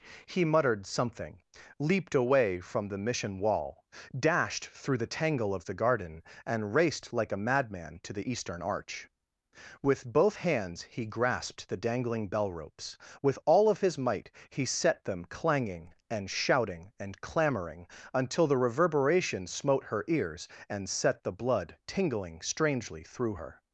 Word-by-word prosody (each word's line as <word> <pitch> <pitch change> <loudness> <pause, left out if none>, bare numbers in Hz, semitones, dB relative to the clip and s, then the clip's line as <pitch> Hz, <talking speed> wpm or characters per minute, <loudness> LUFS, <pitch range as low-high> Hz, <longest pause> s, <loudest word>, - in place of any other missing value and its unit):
He 180 -3 +1
muttered 155 -11 +3
something, 110 -5 -4 0.4
leaped 180 +6 +1
away 120 -8 +4
from 100 +3 -4
the 100 0 -6
Mission 105 -1 -2
wall, 105 +2 -1 0.3
dashed - - +2
through 135 -2 -3
the 115 - -2
tangle 140 -9 0
of 95 -2 -6
the 100 - -7
garden, 90 -8 0 0.2
and 110 -2 -3
raced 160 -6 +2
like 110 -3 -1
a - - -2
madman 100 - -1
to - - -10
the 100 -1 -7
eastern 125 -2 -5
arch. - - -5 0.7
With 135 -1 +2
both 150 - +4
hands 110 - -1
he 120 -3 -8
grasped 120 +3 -2
the - - -5
dangling 115 -1 -2
bell 105 -2 -1
ropes, 80 - -11 0.2
with 140 -2 +2
all 210 +8 +8
of 190 - 0
his 185 -6 +2
might 125 -2 -2 0.2
he - - -2
set - - +2
them 85 - -5
clanging 95 - -2 0.2
and 105 -4 -4
shouting 95 -3 +1
and 100 -1 -10
clamoring 90 - -1 0.3
until 130 +6 +3
the 140 -3 +3
reverberation 140 - +3
smote 135 +10 +1
her 110 -3 -3
ears 85 - -1 0.2
and 100 -2 -6
set - - +1
the - - -4
blood - - -2
tingling 100 - -2
strangely 125 - -1
through 110 +1 -4
her. 80 -2 -13
115 Hz, 155 wpm, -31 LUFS, 95-140 Hz, 0.7 s, all